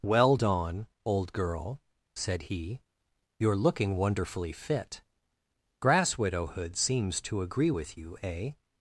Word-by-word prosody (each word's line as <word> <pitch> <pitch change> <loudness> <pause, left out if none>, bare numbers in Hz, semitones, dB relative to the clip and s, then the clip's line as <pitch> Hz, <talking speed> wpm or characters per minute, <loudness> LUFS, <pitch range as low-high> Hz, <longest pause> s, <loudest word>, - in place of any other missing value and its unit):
"Well, 120 +6 +7
Dawn 100 -4 +1 0.2
old 100 -4 0
girl," 90 - -4 0.3
said 90 -3 -3
he 100 +8 -7 0.6
"you're 110 -2 +3
looking 105 - +2
wonderfully 95 -4 -1
fit. - - -4 0.8
Grass 180 -1 +5
widowhood 90 -4 -3
seems 115 -4 +2
to 105 -3 -3
agree 135 - +1
with 155 - -3
you, 80 +2 -13
eh?" 95 +8 -5
100 Hz, 125 wpm, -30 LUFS, 90-115 Hz, 0.8 s, Well